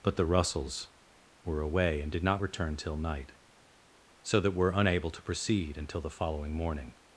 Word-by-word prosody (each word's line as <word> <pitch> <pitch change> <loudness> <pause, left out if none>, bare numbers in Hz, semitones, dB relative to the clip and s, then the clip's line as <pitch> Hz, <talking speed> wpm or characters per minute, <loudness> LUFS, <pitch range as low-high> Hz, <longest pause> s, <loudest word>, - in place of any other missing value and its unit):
But 100 - +2
the 95 - +3
Russells 85 -4 +1 0.6
were 75 -2 -2
away 80 0 +2
and 75 +1 -6
did 85 +2 -2
not 95 +1 +3
return 90 -5 -2
till 75 0 -5
night, 75 -4 -5 0.9
so - - +4
that 100 - +3
were 90 +1 +3
unable 90 -5 +4
to - - -12
proceed 85 -10 -1
until 75 - -6
the - - -5
following 75 -1 -4
morning. 80 -6 -4
85 Hz, 175 wpm, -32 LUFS, 75-90 Hz, 0.9 s, so